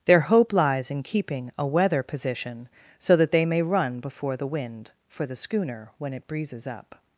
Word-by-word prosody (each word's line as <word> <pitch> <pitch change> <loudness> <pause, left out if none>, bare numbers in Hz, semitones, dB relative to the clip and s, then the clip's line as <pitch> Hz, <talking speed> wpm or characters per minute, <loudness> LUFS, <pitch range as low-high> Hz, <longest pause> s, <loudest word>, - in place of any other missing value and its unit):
Their 175 -1 +9
hope 230 +7 +5
lies 135 -8 +2
in 140 -1 -5
keeping 140 - -4
a 145 - -2
weather 160 -1 +2
position 125 -3 -6 0.3
so 180 - +6
that 165 -3 +3
they 165 -1 +5
may 165 0 +1
run 165 -8 0
before 135 +1 -6
the 135 +2 -5
wind 120 -7 -7 0.2
for 155 - -5
the 130 -2 -9
schooner 125 - -3
when 145 -2 -7
it 130 - -11
breezes 150 -7 -7
up. - - -12
140 Hz, 190 wpm, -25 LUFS, 130-165 Hz, 0.3 s, Their